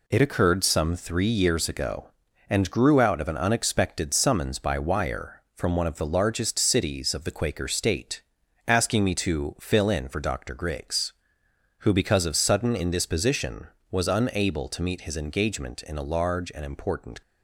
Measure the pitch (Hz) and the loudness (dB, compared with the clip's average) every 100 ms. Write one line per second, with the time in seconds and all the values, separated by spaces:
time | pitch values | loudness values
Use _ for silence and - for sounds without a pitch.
0 | _ 107 143 - 92 92 - 92 78 85 | _ 2 2 4 4 4 2 2 2 -2
1 | - 87 104 113 90 82 - 82 64 50 | -2 0 2 4 2 2 -2 -4 -4 -6
2 | - _ _ _ _ 101 92 113 135 143 | -10 _ _ _ _ 0 2 4 6 6
3 | 113 80 76 73 90 113 - - 92 - | 4 2 -2 -2 0 0 0 0 0 -2
4 | 76 - 147 107 67 65 73 69 76 98 | -2 0 2 0 -2 -4 -4 -2 0 0
5 | 78 57 - - _ - 92 85 82 - | -2 -4 -10 -18 _ -4 0 0 0 -2
6 | 76 90 107 113 110 - - 127 82 69 | 0 2 2 0 -4 0 2 2 0 -4
7 | 62 76 - - 78 71 67 - 117 85 | -4 -4 -6 -4 -4 -4 -6 0 0 0
8 | - - _ _ _ _ - 117 - 113 | -6 -14 _ _ _ _ 2 2 4 2
9 | 98 87 - 78 71 - - 110 101 87 | 2 0 0 -2 -4 -8 2 2 4 0
10 | 67 78 73 65 - - 85 73 - - | -4 -6 -4 -6 -8 -6 -6 -6 -4 -4
11 | - _ _ _ _ _ _ _ 110 95 | -4 _ _ _ _ _ _ _ 2 2
12 | - 101 85 76 - 101 120 110 87 87 | 4 2 2 0 2 2 2 0 0 0
13 | - 82 107 143 65 55 - _ _ 92 | -2 0 0 0 -6 -8 -16 _ _ -2
14 | 90 98 123 104 101 78 65 - 90 90 | 0 0 0 0 0 -2 -6 -4 -4 -4
15 | - 78 76 98 107 101 64 60 - 76 | -6 -6 -4 -2 -2 -2 -10 -10 -10 -8
16 | 71 82 87 90 87 - 71 73 - 85 | -4 -2 0 -2 -6 -10 -10 -6 -6 -6
17 | - 57 _ _ | -8 -18 _ _